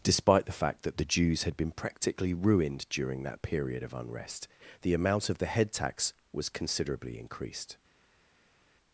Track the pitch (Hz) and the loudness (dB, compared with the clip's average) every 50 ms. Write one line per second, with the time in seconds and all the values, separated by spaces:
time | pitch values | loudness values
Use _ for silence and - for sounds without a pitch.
0 | _ 104 90 - - - 95 95 - - - - 78 73 - - - - - - | _ 4 2 6 6 6 6 6 6 0 -4 -2 -2 -2 -2 -2 -6 -4 -2 -2
1 | 78 73 - 87 85 85 82 - - 85 - - 80 80 - - - 107 - - | -2 0 4 4 4 4 4 2 0 -4 -2 -2 -4 -4 -4 -6 -8 -8 -4 -2
2 | - - - - 95 92 90 85 92 107 107 92 78 71 69 67 - _ - 76 | -2 -2 0 0 -2 -2 -2 2 4 6 6 6 4 2 -2 -6 -6 _ -4 -2
3 | 67 65 65 65 67 69 57 - - - 85 78 69 65 62 62 62 60 64 62 | -2 -2 -2 -4 -6 -8 -8 -8 -6 -2 -2 -2 0 -2 -4 -6 -6 -8 -8 -8
4 | 60 58 57 57 - - - - - - _ _ - - - - - 92 87 82 | -8 -8 -8 -10 -10 -10 -12 -12 -12 -16 _ _ -20 -20 -20 -4 0 0 2 4
5 | 87 95 101 104 - - 90 - 92 82 - 117 113 104 - - 73 65 - - | 4 2 2 2 0 -2 -2 -2 -2 0 2 2 2 2 0 -4 -4 -4 -2 -4
6 | - - - _ _ _ - 73 76 - - - 85 78 - - 80 69 67 60 | -4 -4 -4 _ _ _ -6 -6 -6 -6 -6 -6 -4 -4 -2 -2 -2 -2 -4 -6
7 | 65 62 58 57 58 58 - - - 55 - - - - - _ _ _ _ _ | -6 -10 -10 -10 -10 -12 -8 -8 -8 -8 -8 -12 -14 -14 -16 _ _ _ _ _
8 | _ _ _ _ _ _ _ _ _ _ _ _ _ _ _ _ _ _ | _ _ _ _ _ _ _ _ _ _ _ _ _ _ _ _ _ _